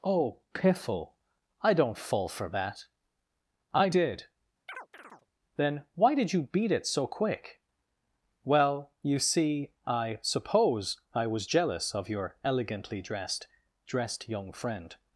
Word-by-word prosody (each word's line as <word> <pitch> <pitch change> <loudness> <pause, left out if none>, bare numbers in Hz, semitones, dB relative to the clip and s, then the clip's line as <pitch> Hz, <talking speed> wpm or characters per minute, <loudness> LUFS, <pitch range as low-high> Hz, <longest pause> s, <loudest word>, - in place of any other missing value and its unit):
"Oh! 190 -3 +1
piffle! 185 0 +1 0.5
I - - +6
don't - - +3
fall - - -1
for - - -6
that." - - -4 0.8
"I 190 0 +5
did." 180 -2 +1 1.3
"Then 145 0 0
why 230 - +7
did 260 -8 +1
you 175 -5 +2
beat 185 - 0
it - - +1
so - - +1
quick?" - - -4 0.8
"Well, 140 0 +4
you 140 -1 +1
see 145 +1 +2
I 115 -2 -1
suppose 115 - +2
I 115 -1 +1
was 110 -3 -2
jealous 165 - +1
of 100 -3 -4
your 100 -4 -5
elegantly 110 -6 -2
dressed 90 - -5 0.4
dressed 120 -4 -3
young 100 -4 -6
friend." 95 -4 -7
140 Hz, 125 wpm, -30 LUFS, 110-170 Hz, 1.3 s, why